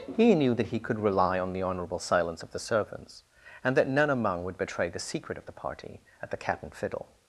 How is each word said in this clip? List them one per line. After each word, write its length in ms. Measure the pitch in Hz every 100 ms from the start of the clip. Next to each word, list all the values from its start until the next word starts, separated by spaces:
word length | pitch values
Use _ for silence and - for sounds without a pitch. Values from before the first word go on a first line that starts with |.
| - -
He 160 | 233
knew 220 | 175 131
that 120 | 117 110
he 120 | 113
could 180 | - 110
rely 400 | 104 95 92 92
on 140 | 92
the 100 | 92
honourable 360 | 92 92 85 87
silence 420 | - 92 85 85
of 100 | -
the 80 | -
servants; 640 | - 110 98 - - - _ _ - -
and 140 | 127 135
that 100 | 139
none 220 | 135 147
among 340 | 131 107 90
would 140 | 90 87
betray 320 | 95 - 90
the 100 | 92
secret 380 | - - - -
of 80 | -
the 60 |
party 480 | - 67 - - - _ _
at 100 | -
the 60 | -
"Cat 220 | - 92
and 120 | 78
Fiddle." 360 | - 98 - - _